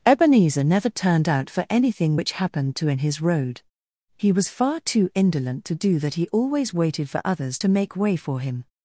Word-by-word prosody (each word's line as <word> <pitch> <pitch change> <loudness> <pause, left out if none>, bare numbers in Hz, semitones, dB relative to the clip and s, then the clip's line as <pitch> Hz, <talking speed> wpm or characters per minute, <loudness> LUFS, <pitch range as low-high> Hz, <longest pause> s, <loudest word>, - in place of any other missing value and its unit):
Ebenezer 240 - +5
never 195 - +2
turned 175 -6 +1
out 135 -4 0
for 180 - -3
anything 210 - +1
which 170 +2 -2
happened 145 -8 -3
to 160 - -2
in 140 -3 0
his 150 +1 -2
road. 145 -8 -1 0.5
He 205 -2 +2
was 195 -1 +2
far 275 +6 -1
too 210 - +1
indolent 150 -10 0
to 170 - -4
do 175 0 +1
that 145 -1 -3
he 170 +1 -2
always 260 +1 -1
waited 160 -4 -2
for - - -3
others 140 -9 -3
to 195 - +1
make 200 -1 0
way 200 -2 0
for 140 -3 -6
him. 125 -2 -7
170 Hz, 205 wpm, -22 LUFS, 145-200 Hz, 0.5 s, Ebenezer